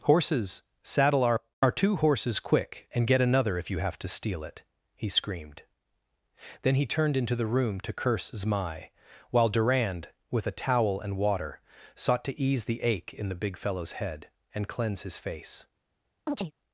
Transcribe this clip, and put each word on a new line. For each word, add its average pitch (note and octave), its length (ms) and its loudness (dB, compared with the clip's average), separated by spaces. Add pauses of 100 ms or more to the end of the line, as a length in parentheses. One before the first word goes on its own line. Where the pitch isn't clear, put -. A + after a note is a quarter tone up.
"Horses; D3 580 4 (180)
saddle C#3+ 420 4
our A#2 180 2 (200)
our B2+ 100 6
two G3+ 260 2
horses B2+ 420 2
quick - 560 -2
and A#2+ 100 2
get B2+ 160 4
another B2 380 2
if E2+ 100 -8
you F#2+ 80 0
have F2 220 -2
to - 80 -2
steal D#2+ 360 0
it," - 200 -12 (320)
he A2 120 -4
screamed. E2 540 -2 (1000)
Then C3+ 100 2
he C3+ 140 0
turned D3+ 280 0
into B2 200 0
the A#2 100 0
room A2 360 0
to - 120 -6
curse - 380 0
Zmai, F#2+ 580 -2 (400)
while A#2 200 4
Durand A2 580 0 (240)
with A#2+ 160 0
a G2+ 100 -4
towel A2+ 440 0
and G2+ 160 -4
water F#2+ 440 -2 (320)
sought - 300 0
to - 180 -6
ease C3+ 240 0
the A#2 160 -2
ache A2+ 320 -2
in G#2 160 -4
the F#2 60 -2
big F#2+ 220 -4
fellow's F#2 340 -4
head D#2+ 380 -8 (260)
and G#2 140 -4
cleanse G#2+ 340 -4
his F#2+ 140 -6
face. - 500 -8 (1080)